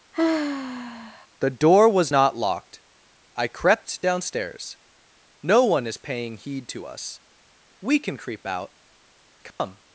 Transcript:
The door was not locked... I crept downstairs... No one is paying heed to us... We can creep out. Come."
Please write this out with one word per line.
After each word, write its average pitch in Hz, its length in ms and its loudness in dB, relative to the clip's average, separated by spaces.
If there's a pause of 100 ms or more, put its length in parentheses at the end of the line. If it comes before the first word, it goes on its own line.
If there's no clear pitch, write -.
(1400)
The 135 100 2
door 170 380 6
was 185 240 2
not 135 260 4
locked... 98 460 -4 (560)
I 120 100 0
crept - 540 0
downstairs... 180 760 -4 (640)
No 220 240 4
one 143 220 0
is 110 100 -8
paying 120 400 -8
heed 135 320 -10
to 85 160 -10
us... - 380 -12 (600)
We 277 180 0
can 165 180 -6
creep - 280 -10
out. 92 280 -6 (720)
Come." - 360 -10 (140)